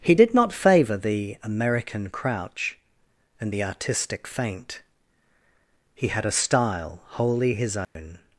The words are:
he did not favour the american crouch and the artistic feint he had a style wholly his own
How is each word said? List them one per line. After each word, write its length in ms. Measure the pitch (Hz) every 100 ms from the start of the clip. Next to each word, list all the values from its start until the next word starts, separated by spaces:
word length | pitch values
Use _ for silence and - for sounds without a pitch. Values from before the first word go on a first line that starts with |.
he 140 | -
did 200 | 170 226
not 200 | 247 233
favour 440 | - 190 180 117 101
the 380 | 110 104 101 -
american 680 | 110 107 120 120 - 107 98
crouch 680 | - 135 107 90 - - - _ _ _ _ _ _
and 100 | 107
the 140 | 101
artistic 640 | 98 95 - 117 - 110
feint 560 | - - 120 92 - - _ _ _ _ _ _ _ _ _ _ _
he 160 | - 110
had 160 | 107
a 80 | 104
style 680 | - - 127 117 90 80 85
wholly 500 | - - 120 120 127
his 220 | 107 120 101
own 420 | 92 80 80 87 _